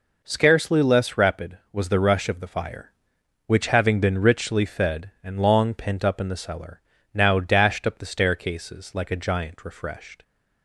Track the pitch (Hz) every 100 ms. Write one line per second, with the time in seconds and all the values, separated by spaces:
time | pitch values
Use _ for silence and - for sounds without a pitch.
0 | _ _ - - 151 160 - 160 135 123
1 | 123 - 95 - 87 90 _ 101 95 98
2 | 98 98 - 90 90 90 90 - - _
3 | _ _ _ _ - 110 - 120 107 104
4 | 98 95 107 120 - 110 104 - 90 80
5 | 95 _ 98 98 98 110 113 110 - 98
6 | 98 - 95 92 - 85 82 - _ _
7 | _ 101 101 95 90 101 104 - 113 -
8 | 98 - 92 90 92 82 - 82 - 98
9 | 87 90 - 90 80 - 87 - 82 -
10 | - - _ _ _ _